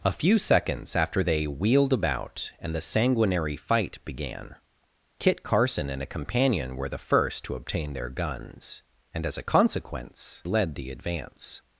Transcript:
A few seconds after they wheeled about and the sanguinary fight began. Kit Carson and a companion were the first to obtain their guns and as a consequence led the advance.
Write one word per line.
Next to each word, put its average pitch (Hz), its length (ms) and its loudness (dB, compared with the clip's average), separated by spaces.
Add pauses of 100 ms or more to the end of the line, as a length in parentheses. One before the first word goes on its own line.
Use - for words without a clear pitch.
A 98 80 4
few 196 280 4
seconds 73 560 2
after 87 280 2
they 78 220 2
wheeled 113 480 4
about 73 640 -2
and 82 140 -4
the 80 80 0
sanguinary 101 720 2
fight 113 480 -2
began. 62 520 -8 (640)
Kit - 240 2
Carson 107 480 2
and 67 100 -4
a 69 60 -4
companion 80 680 0
were 67 140 -4
the - 80 -6
first - 480 0
to 69 100 -4
obtain 73 380 -4
their 62 160 -6
guns 64 720 -4 (320)
and 80 120 -2
as 76 120 -2
a 73 60 -8
consequence - 1000 0
led 90 300 0
the 67 160 -6
advance. 65 680 -4 (180)